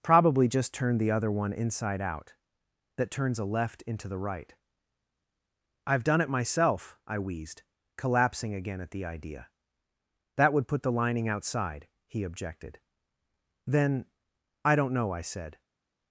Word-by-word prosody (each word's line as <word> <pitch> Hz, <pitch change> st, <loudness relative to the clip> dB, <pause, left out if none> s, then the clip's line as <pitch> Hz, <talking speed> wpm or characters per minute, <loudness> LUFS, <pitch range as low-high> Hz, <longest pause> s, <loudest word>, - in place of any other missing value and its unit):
"Probably 165 Hz, -6 st, +8 dB
just 130 Hz, -1 st, 0 dB
turned 120 Hz, -3 st, +1 dB
the 110 Hz, 0 st, +2 dB
other 110 Hz, 0 st, +1 dB
one 105 Hz, 0 st, -1 dB
inside 105 Hz, -2 st, -2 dB
out 85 Hz, -6 st, -6 dB, 0.6 s
that -, -, -2 dB
turns 130 Hz, -4 st, -1 dB
a 105 Hz, -, -2 dB
left 115 Hz, +3 st, -2 dB
into 110 Hz, -3 st, -7 dB
the 95 Hz, -1 st, -6 dB
right 95 Hz, -4 st, -7 dB, 1.3 s
I've 135 Hz, -3 st, +3 dB
done 155 Hz, +5 st, +5 dB
it 160 Hz, -, -1 dB
myself," 135 Hz, +6 st, +1 dB
I 110 Hz, -1 st, -4 dB
wheezed, 85 Hz, -5 st, -7 dB, 0.3 s
collapsing 125 Hz, -3 st, +2 dB
again 95 Hz, -1 st, -6 dB
at 90 Hz, -, -12 dB
the 95 Hz, -2 st, -7 dB
idea. 75 Hz, -6 st, -10 dB, 0.9 s
"That 145 Hz, +2 st, +7 dB
would 145 Hz, -5 st, +2 dB
put 145 Hz, -, -2 dB
the 130 Hz, -, +1 dB
lining 120 Hz, -1 st, +1 dB
outside," 105 Hz, -, -3 dB, 0.2 s
he 110 Hz, -, -5 dB
objected. 85 Hz, -3 st, -9 dB, 0.9 s
"Then 140 Hz, -2 st, +2 dB, 0.6 s
I 150 Hz, 0 st, +7 dB
don't 140 Hz, -3 st, +2 dB
know," 115 Hz, -6 st, 0 dB
I 85 Hz, -, -6 dB
said. 85 Hz, -, -8 dB
115 Hz, 150 wpm, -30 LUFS, 95-130 Hz, 1.3 s, Probably